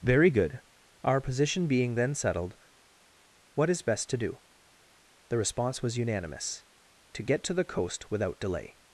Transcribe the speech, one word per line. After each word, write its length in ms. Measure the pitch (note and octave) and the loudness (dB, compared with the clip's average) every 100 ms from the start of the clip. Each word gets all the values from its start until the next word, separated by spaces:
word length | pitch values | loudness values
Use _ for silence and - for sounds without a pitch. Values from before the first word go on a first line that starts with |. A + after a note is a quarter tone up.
"Very 280 | B2 B2+ F3 | 4 6 6
good. 300 | A#2+ E2 B2+ - _ _ _ | 6 2 -2 -16 _ _ _
Our 160 | B2+ C3+ | 0 0
position 480 | C3+ B2+ D3 F#3 E3+ | 0 0 0 0 2
being 280 | B2 B2 | 2 2
then 200 | A#2 B2 | 0 0
settled, 420 | C#3+ G#2 F2 F2+ - - _ _ _ _ _ _ _ _ | 0 0 0 -4 -10 -20 _ _ _ _ _ _ _ _
what 160 | - E3 | 0 2
is 120 | F3+ | 2
best 280 | - G#2+ - | 0 -2 -2
to 80 | B2 | -2
do?" 200 | G#2+ - _ _ _ _ _ _ _ _ _ | -2 -6 _ _ _ _ _ _ _ _ _
The 100 | A#2 | 0
response 420 | G2+ - B2 B2+ | 0 0 -2 -2
was 180 | B2 A#2 | -4 -2
unanimous 640 | A#2 G#2 E2+ C2+ - - - _ _ _ _ | -2 -2 -4 -8 -10 -10 -16 _ _ _ _
to 80 | - | -10
get 220 | A2 D#3 | -2 -2
to 100 | - | 0
the 100 | F3+ | -2
coast 460 | F3 - F2 - - | -2 -2 -4 -6 -6
without 300 | G#2 F#2+ - | -2 -2 -2
delay. 400 | G2+ E2 G1+ - _ | -4 -4 -8 -20 _